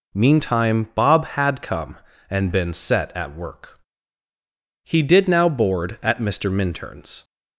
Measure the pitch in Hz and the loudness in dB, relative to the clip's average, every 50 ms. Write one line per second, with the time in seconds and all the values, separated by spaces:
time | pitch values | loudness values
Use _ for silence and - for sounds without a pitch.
0 | _ _ _ 98 113 135 151 156 - - 120 117 117 113 110 113 110 - _ 110 | _ _ _ 2 4 4 4 4 2 0 -2 0 2 2 2 0 -2 -2 _ 0
1 | 117 139 156 160 143 - - 143 143 143 139 131 - - 98 82 76 64 - - | 2 4 4 2 2 -2 -4 -2 -2 -2 -2 -4 -6 -6 -4 -4 -4 -8 -12 -20
2 | _ _ _ _ _ _ 98 98 98 90 85 95 87 87 85 - - - 127 101 | _ _ _ _ _ _ -2 -2 0 0 0 0 0 0 -4 -4 -2 0 0 0
3 | 80 - - 90 82 69 73 82 87 80 - _ - - - _ _ _ _ _ | -2 -4 -8 -8 -8 -8 -10 -10 -12 -12 -12 _ -20 -20 -20 _ _ _ _ _
4 | _ _ _ _ _ _ _ _ _ _ _ _ _ _ _ _ _ - - 160 | _ _ _ _ _ _ _ _ _ _ _ _ _ _ _ _ _ 0 0 0
5 | 147 139 170 196 190 180 175 170 170 175 147 117 110 98 95 87 85 90 110 - | 4 6 4 4 4 4 2 4 4 2 2 2 0 0 2 -2 -2 -6 -8 -4
6 | - 113 117 - 117 104 98 - - 98 95 98 98 90 85 - - - - - | -2 -2 -2 0 -2 -2 -2 -2 -2 -2 0 0 0 -2 -4 -6 -12 -14 -16 -16
7 | - - - - - _ _ _ _ _ _ | -14 -12 -12 -12 -14 _ _ _ _ _ _